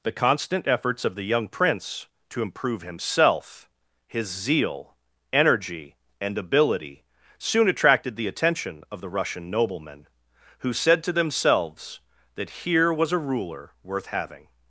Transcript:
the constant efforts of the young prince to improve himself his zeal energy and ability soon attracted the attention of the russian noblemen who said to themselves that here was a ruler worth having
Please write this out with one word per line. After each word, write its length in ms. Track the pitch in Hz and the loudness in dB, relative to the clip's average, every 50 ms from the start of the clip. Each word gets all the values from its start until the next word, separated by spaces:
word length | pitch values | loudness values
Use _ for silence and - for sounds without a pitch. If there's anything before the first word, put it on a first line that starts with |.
| _ | _
the 80 | 113 | -4
constant 560 | - - 123 123 143 143 - - - 190 - | -2 2 4 4 4 2 0 -4 -4 -2 2
efforts 380 | 139 127 117 - 123 123 - - | 2 2 2 2 -2 -2 0 -2
of 80 | 113 92 | -2 -2
the 80 | 101 98 | -2 -2
young 240 | 101 113 117 110 | 0 0 0 0
prince 600 | - - - 180 175 120 98 - - - - - _ _ _ _ _ | -4 -2 0 2 2 2 -2 -6 -10 -12 -12 -14 _ _ _ _ _
to 100 | - 123 | -6 -4
improve 400 | 113 98 - - - 127 117 98 | -4 -4 -6 -6 -4 -4 -4 -4
himself 880 | 85 87 87 87 - - - 165 160 131 87 76 - - - - - _ _ _ _ _ _ _ _ | -6 -10 -10 -8 -6 -2 4 6 6 6 6 2 -4 -12 -20 -20 -20 _ _ _ _ _ _ _ _
his 200 | _ - 117 110 95 | _ -6 -4 -4 -4
zeal 680 | 90 95 95 123 156 156 113 85 71 69 71 - _ _ _ _ _ _ _ _ | -8 -6 -2 0 2 2 2 0 -2 -8 -12 -16 _ _ _ _ _ _ _ _
energy 640 | - 139 156 156 127 101 95 - 87 80 76 71 _ _ _ _ _ _ | 2 4 6 6 4 2 0 -8 -10 -10 -12 -16 _ _ _ _ _ _
and 180 | 101 101 101 | -6 -4 -4
ability 680 | 104 95 85 135 143 156 131 104 87 76 71 71 _ _ _ _ _ _ _ _ | -4 -2 2 2 4 4 4 2 -2 -4 -10 -16 _ _ _ _ _ _ _ _
soon 300 | _ - - - 226 226 | _ -6 0 2 4 4
attracted 480 | 196 165 - - 147 135 123 - 127 107 | 2 2 4 6 6 6 6 2 -6 -6
the 120 | 98 113 | -2 -4
attention 560 | 98 92 - 160 165 165 - - 95 80 76 - _ | -4 -2 0 0 0 0 0 -6 -8 -10 -10 -12 _
of 100 | 104 90 | -12 -10
the 80 | 90 90 | -10 -4
russian 420 | 87 101 92 - - 90 85 87 | -4 -4 -4 -2 -6 -8 -8 -4
noblemen 560 | 95 113 117 104 95 80 78 76 73 71 76 _ _ _ _ _ _ _ _ - - _ | 0 0 0 0 -2 -10 -10 -14 -16 -18 -20 _ _ _ _ _ _ _ _ -20 -16 _
who 140 | - 127 117 | -6 -4 -4
said 300 | - - 160 170 165 156 | 0 4 4 4 4 4
to 100 | 208 165 | -2 0
themselves 840 | 170 165 156 - - - 156 123 98 87 78 78 - - - - - _ _ _ _ _ _ _ | 0 0 0 -2 2 4 4 4 4 2 -2 -8 -14 -16 -16 -16 -18 _ _ _ _ _ _ _
that 140 | - 101 - | -8 -8 -8
here 420 | - - - 175 170 165 165 170 | -8 -10 -4 0 2 2 4 2
was 200 | 165 151 165 151 | 2 0 0 0
a 60 | 175 | 0
ruler 560 | 175 151 139 135 120 98 87 78 71 71 - _ _ _ | -2 -2 -2 -2 -2 -2 -4 -8 -10 -14 -18 _ _ _
worth 240 | 92 95 98 92 | -4 -4 -4 -4
having 400 | - 104 92 82 78 76 69 78 _ _ _ _ _ | -4 -4 -4 -4 -6 -10 -20 -20 _ _ _ _ _